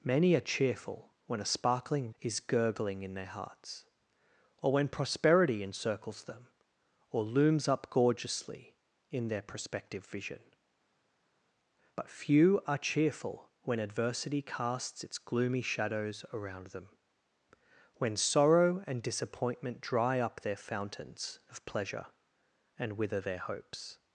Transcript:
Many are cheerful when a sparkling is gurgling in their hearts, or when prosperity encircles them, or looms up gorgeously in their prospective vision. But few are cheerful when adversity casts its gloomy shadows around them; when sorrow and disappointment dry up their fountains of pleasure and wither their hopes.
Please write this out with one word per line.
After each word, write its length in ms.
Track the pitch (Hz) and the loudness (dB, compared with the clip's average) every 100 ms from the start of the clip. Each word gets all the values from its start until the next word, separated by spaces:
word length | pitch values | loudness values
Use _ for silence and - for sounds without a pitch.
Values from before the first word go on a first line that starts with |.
Many 300 | 131 135 180 | 2 4 6
are 80 | 151 | 6
cheerful 720 | - - 135 120 - 98 - _ - | 2 2 2 2 -8 -12 -14 _ -6
when 120 | 113 | -6
a 120 | 98 | -2
sparkling 600 | - 123 123 - 147 120 - | 0 2 0 0 -2 -2 -6
is 220 | 120 104 | -6 -6
gurgling 640 | - 123 113 107 104 95 | 0 2 2 0 -4 -4
in 100 | 95 | -8
their 180 | 95 92 | -8 -8
hearts, 540 | 98 - - - - _ _ _ _ _ _ _ _ | -10 -10 -14 -16 -16 _ _ _ _ _ _ _ _
or 80 | 143 | 2
when 160 | 139 143 | 2 2
prosperity 720 | - 135 - 156 175 170 110 | -2 -4 2 6 6 6 2
encircles 640 | 98 - 117 101 - 104 - | -4 -4 -4 -4 -6 -12 -14
them, 220 | 117 120 _ _ _ _ _ _ | -16 -18 _ _ _ _ _ _
or 140 | 120 | -2
looms 460 | 107 127 151 156 139 | 2 6 6 6 2
up 180 | 131 - | 0 2
gorgeously 880 | 131 123 117 - - - - - _ _ _ _ | 6 6 4 -4 -8 -8 -14 -16 _ _ _ _
in 200 | 131 117 | -4 -2
their 120 | 104 | -4
prospective 640 | 98 113 - 101 _ 98 - | -6 -12 -8 -8 _ -12 -8
vision. 340 | 101 - - _ _ _ _ _ _ _ _ _ _ _ _ _ _ _ | -10 -8 -12 _ _ _ _ _ _ _ _ _ _ _ _ _ _ _
But 160 | - - | -12 -12
few 500 | - - 147 175 196 - | -10 2 6 6 4 0
are 120 | 143 | -4
cheerful 720 | - 147 156 - 110 - - _ | -2 0 0 -2 -10 -10 -16 _
when 160 | - 113 | -4 -2
adversity 640 | 107 107 117 120 - 143 | -2 -2 -2 -2 -4 -4
casts 640 | - - 120 127 - - | -4 -4 -4 -4 -8 -10
its 140 | - - | -12 -12
gloomy 440 | - 120 123 127 | -2 0 2 0
shadows 600 | 117 - 107 107 107 104 - | -2 -2 -2 -2 -4 -6 -10
around 360 | 117 101 92 92 | -8 -8 -10 -10
them; 300 | 95 95 _ _ _ _ _ _ _ _ - _ _ | -12 -12 _ _ _ _ _ _ _ _ -20 _ _
when 180 | 120 107 | -2 0
sorrow 680 | - 151 147 170 175 185 | 2 6 8 8 6 2
and 160 | 196 123 | -4 -4
disappointment 800 | 117 - 117 - 123 120 131 117 | -4 -4 -6 -2 -2 -2 -8 -8
dry 380 | - 120 120 131 | 0 2 4 2
up 220 | 117 - | 0 -2
their 160 | 107 101 | -6 -6
fountains 840 | - 107 101 - - - - - _ | -6 -4 -4 -8 -14 -10 -12 -12 _
of 120 | - - | -16 -6
pleasure 400 | 110 98 - - _ _ _ _ _ _ - | -4 -4 -6 -10 _ _ _ _ _ _ -6
and 180 | 120 104 | -6 -2
wither 220 | 104 101 | 0 0
their 180 | 95 90 | -2 -6
hopes. 640 | - 98 - - - - _ | -6 -8 -10 -14 -14 -18 _